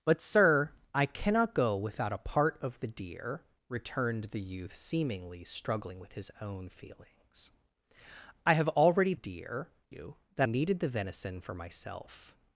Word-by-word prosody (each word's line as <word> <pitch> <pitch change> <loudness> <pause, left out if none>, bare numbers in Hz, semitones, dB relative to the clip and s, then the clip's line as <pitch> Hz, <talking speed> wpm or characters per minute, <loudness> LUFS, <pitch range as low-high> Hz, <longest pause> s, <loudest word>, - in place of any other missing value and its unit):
"But, 160 0 +4
sir, 160 -8 +7 0.2
I 140 +1 +4
cannot 215 +10 +1
go 115 -5 +2
without 105 +1 -4
a - - -4
part 150 +9 0
of 130 -4 -7
the 130 - -5
deer," 100 -6 -9 0.3
returned 120 -2 -3
the 110 0 -7
youth, 95 -2 -11
seemingly 95 - 0
struggling 95 -1 -3
with 90 - -18
his 100 -2 -6
own 95 -3 -10
feelings; - - -17 0.9
"I 170 - +8
have 160 0 +2
already 175 +5 +5
deer 95 - -9 0.2
you - - -16 0.2
that - - +3
needed 155 - +1
the 165 - -1
venison 95 -5 -1
for 90 - -10
myself." 85 -1 -5
115 Hz, 150 wpm, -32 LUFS, 95-155 Hz, 0.9 s, I